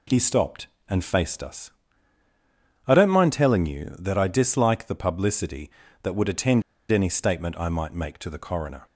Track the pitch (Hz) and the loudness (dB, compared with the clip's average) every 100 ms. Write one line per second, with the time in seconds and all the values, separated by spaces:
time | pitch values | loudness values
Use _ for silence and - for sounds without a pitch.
0 | - 127 - 123 80 - - _ _ 98 | 2 0 2 0 0 -4 -20 _ _ -4
1 | - 95 85 - 67 - - _ _ _ | 2 0 0 -6 -12 -14 -20 _ _ _
2 | _ _ _ _ _ _ _ _ - 143 | _ _ _ _ _ _ _ _ 4 6
3 | 196 190 175 131 139 107 80 71 76 - | 6 4 2 4 2 4 0 -4 -10 -8
4 | 92 98 98 110 127 - 117 113 - - | -4 0 0 2 0 2 2 0 -4 -4
5 | 92 87 101 - 76 69 76 _ - _ | -4 0 -2 -2 -6 -8 -14 _ -20 _
6 | 92 98 101 87 131 123 - _ - 107 | -6 -2 -2 0 2 2 0 _ 0 2
7 | 95 - 107 87 85 82 85 82 78 85 | 2 0 -2 -2 -4 -4 -4 -2 -4 -6
8 | 78 - 87 78 - 87 76 69 - | -8 -8 -12 -12 -6 -6 -6 -12 -18